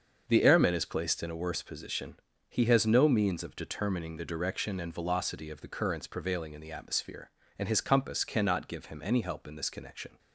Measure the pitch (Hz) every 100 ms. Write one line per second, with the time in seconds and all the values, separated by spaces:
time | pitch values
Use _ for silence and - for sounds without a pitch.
0 | _ _ _ 113 131 170 104 87 - -
1 | 85 - 85 82 87 87 - 76 - -
2 | 69 - _ _ _ - 113 117 110 117
3 | 151 117 101 87 82 - 85 - 104 90
4 | 82 80 85 82 90 - - 95 85 82
5 | 87 90 - 82 78 76 - - 104 80
6 | - - 87 90 78 76 80 78 - -
7 | - - - _ _ - 98 107 - 135
8 | 135 - - 113 101 90 - 78 - 78
9 | 80 123 90 78 - 76 - - 71 -
10 | - - _